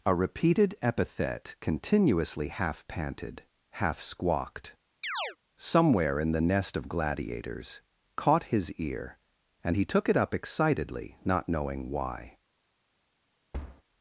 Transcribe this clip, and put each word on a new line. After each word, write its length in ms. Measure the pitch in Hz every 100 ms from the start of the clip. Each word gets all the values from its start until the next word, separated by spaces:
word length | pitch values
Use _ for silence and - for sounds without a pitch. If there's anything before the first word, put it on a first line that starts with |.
A 120 | 101
repeated 580 | 90 90 - 165 175 202 -
epithet 720 | 123 - 90 - 69 58 - -
continuously 880 | - 76 - 208 180 87 78 - 71
half 400 | - 87 76 -
panted, 560 | - 73 - 57 - _ _ _
half 280 | - 90 -
squawked, 760 | - - 87 76 65 - - _ _ _ - - 294 - _ _
somewhere 600 | - 170 165 101 78 71
in 140 | 80
the 100 | 80
nest 360 | 82 98 92 80
of 120 | 67
gladiators, 960 | 85 76 71 55 58 60 58 - - _ _ _ -
caught 380 | - 160 -
his 180 | 113 87
ear, 440 | - 78 60 64 - _ _ _ _
and 120 | 87
he 120 | 92 95
took 240 | 196 226
it 60 | 175
up 180 | 101
excitedly, 840 | 90 - - 156 - 71 - - -
not 240 | - 92 -
knowing 420 | 80 71 67 64
why. 460 | 71 65 60 65 _ _ _ _ _ _ _ _ _ _ _ _ - - - _ _